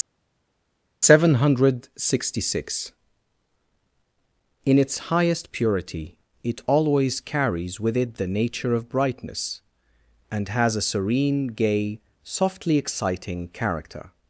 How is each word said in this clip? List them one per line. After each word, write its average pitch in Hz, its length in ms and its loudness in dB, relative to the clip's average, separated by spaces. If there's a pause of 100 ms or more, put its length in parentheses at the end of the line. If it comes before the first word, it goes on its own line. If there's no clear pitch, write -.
(1120)
Seven 156 240 8
hundred 131 640 2
sixty - 540 -4
six, - 420 -6 (1700)
In 139 140 6
its - 320 -2
highest 170 400 0
purity 87 640 -2 (300)
it 117 200 -4
always 143 540 2
carries 92 640 -4
with 113 160 0
it 120 220 -2
the 95 80 -2
nature 113 460 -2
of 117 160 -2
brightness, - 760 -4 (680)
and 104 160 -2
has 113 300 0
a 101 120 -2
serene, 135 600 0
gay, 107 500 -2 (240)
softly 185 540 -2
exciting 90 720 -4
character. 82 600 -6 (180)